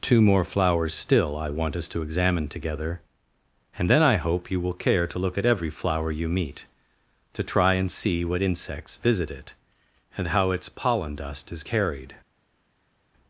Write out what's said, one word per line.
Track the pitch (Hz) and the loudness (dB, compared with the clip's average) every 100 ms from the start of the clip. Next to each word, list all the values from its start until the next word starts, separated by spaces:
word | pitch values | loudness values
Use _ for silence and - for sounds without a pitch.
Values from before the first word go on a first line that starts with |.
Two | - 117 | 4 6
more | 104 95 | 8 6
flowers | 87 101 90 85 82 | 2 2 2 2 0
still | - - 127 78 76 | -4 2 2 2 -2
I | 78 | -4
want | 73 80 | -2 -2
us | 87 80 | -2 -4
to | 85 | -4
examine | 78 82 90 90 71 | -2 0 2 2 -2
together, | - 80 76 80 87 _ _ _ _ _ _ _ - | -4 -6 -4 -6 -6 _ _ _ _ _ _ _ -2
and | 92 | 4
then | 135 | 6
I | 151 | 6
hope | 95 78 87 - | 2 0 -2 -2
you | 92 | -2
will | 90 | -2
care | - 135 95 | -2 2 2
to | 85 92 | 0 -2
look | 92 98 | -2 0
at | |
every | 117 104 82 | 0 0 -2
flower | 78 90 80 80 | -4 -2 0 -2
you | 78 82 | -2 -2
meet, | 90 76 - - _ _ _ _ _ _ | -2 -2 -8 -18 _ _ _ _ _ _
to | - | -8
try | 98 101 92 | 0 2 4
and | 92 95 | 2 0
see | - 110 85 | -2 -2 0
what | 85 90 | 0 0
insects | 95 87 - 71 - - | 0 -2 -6 -10 -12 -2
visit | 120 101 80 | 0 0 -2
it, | 67 - - _ _ _ _ _ - | -6 -16 -20 _ _ _ _ _ -6
and | 87 | 0
how | 95 95 | 2 2
its | 90 - | 0 -6
pollen | - 127 117 78 | -4 -2 0 -2
dust | 73 71 71 - | -6 -8 -10 -10
is | 85 | -10
carried. | - 113 92 69 58 - _ _ _ _ _ _ _ _ _ _ | -4 0 0 -4 -12 -20 _ _ _ _ _ _ _ _ _ _